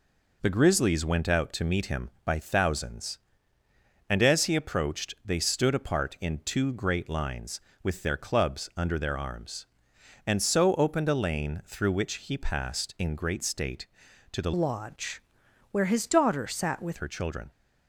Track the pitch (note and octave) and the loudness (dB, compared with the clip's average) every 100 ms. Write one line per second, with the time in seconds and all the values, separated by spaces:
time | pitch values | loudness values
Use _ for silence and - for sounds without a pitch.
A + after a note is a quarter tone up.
0 | _ _ _ _ G#2 F#2 D#3+ F#3+ A2 D#2+ | _ _ _ _ -2 6 6 6 2 2
1 | D#2+ E2+ E2+ E2+ C#2+ - E2 F#2+ - C2+ | 2 0 2 2 2 -2 0 0 0 -6
2 | B1+ _ - D#2 - G2 F2+ D2+ A#1+ A1+ | -6 _ -4 -4 0 2 2 0 -6 -10
3 | - - _ _ _ _ _ _ _ _ | -12 -12 _ _ _ _ _ _ _ _
4 | _ G2+ B2 D#3+ - D#3+ - F#2 D2 D#2 | _ 4 6 6 2 0 0 0 0 -2
5 | - - - G#2+ - - B2+ C3+ - D#2 | -8 -10 -4 -2 0 2 2 2 -2 -2
6 | C#2 - E2+ D2+ - C3 C3+ A#2+ F#2+ F2 | -2 -4 -4 -4 -2 0 0 0 0 0
7 | - D#2+ C#2+ A#1+ A1+ - _ _ G2 F2 | 0 -2 -2 -6 -10 -12 _ _ -4 -2
8 | D#2+ C#2+ - A#2+ D#2+ C2+ - - F2 E2 | -2 -2 0 2 2 -2 -10 -4 -2 -2
9 | D2 C#2 C#2 A#1 A#1 - - _ _ _ | -2 -4 -6 -10 -12 -14 -16 _ _ _
10 | - - - G2+ - E3 F#3 - D3+ D#3+ | -20 -8 -2 0 2 4 4 4 0 2
11 | D#3 C#3+ F#2 D2+ D2 E2 - - G#2 F#2 | 0 0 0 0 -2 -6 -10 0 0 2
12 | - - - C3+ - D2 C2 - - - | -2 -6 -8 -2 -2 -2 -4 -6 -8 -4
13 | E2+ D2+ E2 F#2+ - - C#2 B1+ - _ | -4 -2 -4 -2 -6 -4 -6 -6 -14 _
14 | - - _ - - F3 D#3 A2 A2 - | -20 -20 _ -4 -2 0 -2 -4 -10 -10
15 | - - _ _ _ _ _ G3+ F#3+ A3+ | -10 -10 _ _ _ _ _ 0 2 0
16 | - E4 C4+ D3 G#2+ - E3 - E3+ - | 4 4 4 0 -4 -4 -4 -4 -6 -6
17 | D2 - E2 C2+ A1 _ _ _ | -8 -4 -4 -4 -10 _ _ _